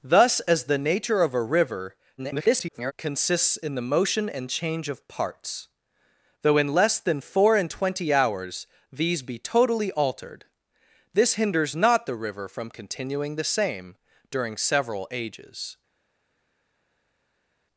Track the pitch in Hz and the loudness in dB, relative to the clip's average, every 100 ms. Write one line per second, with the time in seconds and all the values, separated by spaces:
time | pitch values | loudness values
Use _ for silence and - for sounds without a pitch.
0 | 131 175 240 - - 165 123 139 143 196 | 6 6 6 4 2 2 2 0 2 0
1 | - 208 160 123 113 165 143 101 95 _ | 0 2 2 2 2 2 2 -2 -8 _
2 | _ - 131 143 208 254 165 - 127 - | _ -10 -6 0 2 2 -2 -6 -8 -6
3 | 151 143 - 175 - - 156 135 120 147 | -6 -4 0 0 0 -2 -4 -4 0 0
4 | 196 220 208 139 127 - 165 160 147 135 | 2 -2 -4 -6 -8 -6 -4 -4 -6 -10
5 | - - 98 - - - - _ _ _ | -10 -4 -4 -4 -12 -12 -14 _ _ _
6 | _ _ _ _ 156 147 143 156 214 - | _ _ _ _ 2 4 4 2 2 2
7 | - 147 - 196 208 220 170 - 190 185 | -2 -2 -2 2 4 4 0 -2 -4 -2
8 | 160 139 127 98 92 - - _ _ 131 | 2 4 4 0 -8 -12 -16 _ _ -4
9 | 170 165 123 120 - 233 247 226 208 - | -2 -2 -6 -10 0 2 2 2 -2 0
10 | 139 - - - - _ _ _ _ _ | -2 -2 -14 -16 -20 _ _ _ _ _
11 | _ 190 240 - 214 165 147 147 220 233 | _ 2 2 2 0 2 0 2 2 2
12 | 233 117 110 98 98 - 117 - 101 - | 0 -6 -6 -6 -10 -8 -10 -12 -12 -8
13 | 131 143 147 151 156 - 196 101 90 92 | -6 -4 -4 -4 -4 -2 -2 -4 -12 -20
14 | _ _ _ 135 117 107 - 143 120 101 | _ _ _ -4 -4 -4 0 0 0 -6
15 | 92 123 113 - - - - - _ _ | -6 -8 -8 -12 -18 -14 -14 -16 _ _
16 | _ _ _ _ _ _ _ _ _ _ | _ _ _ _ _ _ _ _ _ _
17 | _ _ _ _ _ _ _ | _ _ _ _ _ _ _